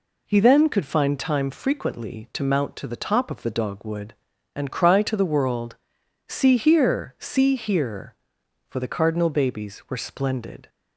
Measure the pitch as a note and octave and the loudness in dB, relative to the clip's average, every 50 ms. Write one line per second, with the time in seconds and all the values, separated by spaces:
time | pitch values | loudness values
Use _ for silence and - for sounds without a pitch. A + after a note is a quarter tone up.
0 | _ _ _ _ _ _ G#3 G3+ F#3+ A#3+ C4+ D4 D#4 D4+ - G#3 D3+ - - D#3 | _ _ _ _ _ _ 2 6 6 8 6 6 4 4 2 -2 -2 0 0 2
1 | C#3+ C#3 C#3+ C#3 - - D3+ C#3+ C#3 C#3 C3+ - - B3+ C#4+ C#4 - C3+ G#2+ A#2 | 2 2 0 -2 -2 -2 -2 0 -2 -2 -6 -4 -4 -4 -4 -2 -4 -6 -6 -6
2 | A#2 G2 - A2 G#2+ _ - - C#3 C3+ C3+ C#3 C#3+ - _ - - A#2+ A#2 - | -10 -8 -10 -10 -12 _ -8 -4 -2 0 0 0 -2 -4 _ -12 -8 -8 -8 -8
3 | - - G3+ A#3+ B3+ - - - - A#2 G#2 - A2 G#2 G2 G2 - G#2+ G#2+ G#2 | -4 -2 -2 -2 -2 -4 -10 -6 -6 -4 -2 -2 -4 -4 -6 -8 -8 -8 -6 -6
4 | G#2 G#2+ - _ _ _ _ _ _ _ _ C#3+ C#3+ C#3 - - F3+ E3+ F#3 G3+ | -8 -10 -14 _ _ _ _ _ _ _ _ -8 -8 -6 -2 2 4 4 4 4
5 | G#3+ - A3+ F#3+ G3 E3 D3+ D3 C3+ C3 B2 A#2+ A#2 A#2+ - _ _ _ _ _ | 2 0 -2 -2 0 0 2 0 2 0 0 -2 -4 -8 -12 _ _ _ _ _
6 | _ _ _ _ _ - - - - C4 B3+ A3+ - D#4 E4 D#4+ C4+ F#3+ C3 F#2+ | _ _ _ _ _ -14 -6 2 4 4 4 4 4 4 4 4 4 2 0 -2
7 | D#2+ C3 _ _ - - - C4 C4+ C4+ C4+ A#3 - - G3+ E3+ C#3 A#2 G#2+ F#2+ | -4 -8 _ _ -14 -4 0 2 2 2 2 0 -2 0 0 0 0 -2 -4 -8
8 | G2 A#2 _ _ _ _ _ _ _ _ _ _ _ _ - C#3 B2 A#2 - - | -10 -12 _ _ _ _ _ _ _ _ _ _ _ _ -6 -6 -4 -4 0 0
9 | D#3+ E3 D#3+ E3+ E3+ E3 C#3+ D3+ C3+ B2+ - G#2+ G#2+ G2+ - - - _ C3 A#2+ | 0 2 2 2 0 2 2 2 0 0 -2 -4 -8 -8 -10 -14 -10 _ -8 -8
10 | - - _ - C3+ C3 C3 B2 A2+ A2 - - - _ _ _ _ _ _ | -8 -12 _ -4 -2 -2 -2 -4 -6 -8 -14 -14 -18 _ _ _ _ _ _